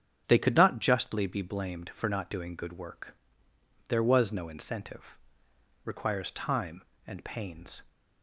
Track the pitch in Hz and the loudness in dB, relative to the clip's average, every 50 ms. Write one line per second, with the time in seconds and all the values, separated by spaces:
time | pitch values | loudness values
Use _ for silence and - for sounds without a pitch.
0 | _ _ _ _ _ - 127 - - 127 120 151 180 190 - 113 - - 127 120 | _ _ _ _ _ 6 6 6 6 4 6 8 6 6 6 2 4 4 4 4
1 | - - - 107 101 92 - 101 92 - 104 98 95 92 90 85 87 - - - | 4 -2 0 -2 -2 0 -2 -4 -4 -2 -4 -4 -4 -4 -6 -8 -10 -12 -8 -4
2 | - 104 104 98 92 - - 92 87 87 87 - 87 87 87 87 87 85 - _ | -2 0 0 -2 -2 -4 -6 -6 -6 -6 -8 -8 -8 -8 -8 -10 -12 -12 -12 _
3 | - - - _ _ _ _ _ _ _ _ _ _ _ _ _ _ - 123 113 | -18 -18 -18 _ _ _ _ _ _ _ _ _ _ _ _ _ _ 0 2 2
4 | 113 117 131 127 117 98 107 92 85 82 78 78 - - 120 104 - - - - | 4 6 6 6 4 2 -2 -4 -6 -6 -8 -8 -6 -6 -6 -6 -6 -10 -14 -14
5 | - - - - - - _ _ _ _ _ _ _ _ _ _ _ 113 104 - | -16 -20 -20 -20 -20 -20 _ _ _ _ _ _ _ _ _ _ _ -10 -10 -2
6 | - 110 104 98 92 - - - - - 139 123 98 82 80 92 - _ _ _ | -2 -2 -2 -2 -4 -6 -8 -8 -4 -2 -2 -2 -2 -6 -10 -14 -18 _ _ _
7 | _ - 104 90 - - - 120 104 90 82 80 - - - - - - _ _ | _ -12 -12 -10 -10 -8 -8 -6 -8 -8 -10 -12 -12 -12 -12 -14 -16 -20 _ _
8 | _ _ _ _ | _ _ _ _